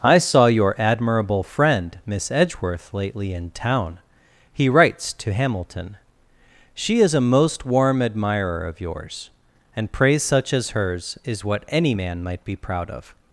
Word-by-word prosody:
'I 175 - +8
saw 155 -8 +6
your 110 -3 +3
admirable 110 -3 +1
friend 135 - +1
Miss 100 -2 -4
Edgeworth 95 - -1
lately 100 -1 -6
in 85 -1 -9
town,' 110 -5 -3 0.5
he 140 - +1
writes 170 +4 +4
to 110 0 -6
Hamilton; 95 -5 -4 0.8
'she 225 +3 0
is 190 -7 +5
a 150 - +3
most 135 +6 +2
warm 130 +1 +2
admirer 105 -7 -2
of 80 +2 -11
yours, 85 -3 -10 0.5
and 110 -2 -5
praise 140 +2 +3
such 135 -1 +1
as 125 -5 -1
hers 90 -4 -4
is 110 -5 -7
what 105 0 -3
any 155 -2 +1
man 90 -5 -4
might 90 0 -8
be 100 - -7
proud 90 -3 -7
of. - - -15
110 Hz, 160 wpm, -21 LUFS, 95-135 Hz, 0.8 s, I